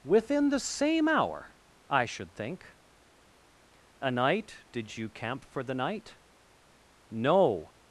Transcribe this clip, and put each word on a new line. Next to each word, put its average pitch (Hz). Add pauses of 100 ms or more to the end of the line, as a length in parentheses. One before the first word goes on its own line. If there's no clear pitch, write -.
"Within 233
the 269
same 311
hour, 104 (340)
I 131
should 95
think." 127 (1300)
"A 135
night' 135
did 113
you 110
camp 120
for -
the 127
night?" 147 (920)
"No. 120 (160)